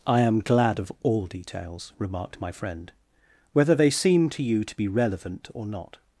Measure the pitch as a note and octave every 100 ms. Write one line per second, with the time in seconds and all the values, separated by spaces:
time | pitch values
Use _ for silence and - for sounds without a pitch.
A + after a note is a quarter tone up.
0 | - A#2+ A#2 A2 - A#2+ A#2+ G#2 F#2+ -
1 | C#3+ A2 F2+ F#2+ - F#2+ F2 E2+ - _
2 | G2 F2+ F#2 - F2+ - G2+ E2+ F2 _
3 | _ _ _ _ _ C#3+ D3 D#3+ D3+ -
4 | F#3+ F3 D#3+ - B2+ A2 G#2+ - G2+ G#2
5 | A#2 F#2+ F#2 F#2 - A#2+ G#2 G2+ - -
6 | _ _